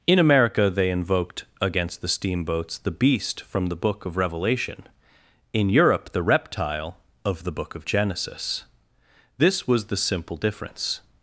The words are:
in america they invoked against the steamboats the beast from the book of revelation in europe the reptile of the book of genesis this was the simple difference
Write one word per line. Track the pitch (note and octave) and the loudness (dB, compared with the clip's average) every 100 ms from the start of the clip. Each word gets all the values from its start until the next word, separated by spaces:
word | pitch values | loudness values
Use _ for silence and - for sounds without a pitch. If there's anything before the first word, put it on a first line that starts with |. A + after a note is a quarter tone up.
| - | 4
in | F#3 | 6
america | D#3 C#3+ A#2 - G2+ | 6 6 4 4 2
they | F#2 F#2 | 2 0
invoked | F2+ F2 F#2+ F2 - - _ | 0 2 0 0 -8 -16 _
against | G2 F2 F2 - | -2 0 -4 -4
the | - | -4
steamboats | - G2 F2+ E2 E2 E2 - | -2 -2 -2 -2 -4 -4 -6
the | - | -6
beast | D#2+ C3+ A#2+ - - | 0 2 2 -4 -10
from | - G2 F2+ | -6 -2 -2
the | |
book | E2+ G#2+ G2 | -2 -2 -2
of | F#2 F2 | -6 -2
revelation | F2+ E2 G2 B2 - - - _ _ _ _ _ _ | -2 -2 -2 -2 -4 -10 -18 _ _ _ _ _ _
in | A2+ G2 | 0 4
europe | A#2 E3+ F#2 - | 4 4 2 -2
the | F#2+ | -2
reptile | E2+ D3+ - - D#2 D2+ D#2+ - _ _ | 2 2 0 -6 -4 -4 -8 -12 _ _
of | G2+ E2+ | -4 -4
the | E2+ | -6
book | D#2+ D#2 | -6 -8
of | - | -8
genesis | - G2 G#2 F2+ - - - - - _ _ _ _ _ _ - | -2 0 0 -2 -8 -8 -8 -8 -10 _ _ _ _ _ _ 2
this | E3+ F#3 - | 2 2 0
was | A#2+ G#2 | 0 0
the | G2 | -4
simple | - F2+ E2 E2 | -2 -4 -4 -4
difference | G#2+ - - - - - _ _ | -4 -4 -12 -8 -8 -8 _ _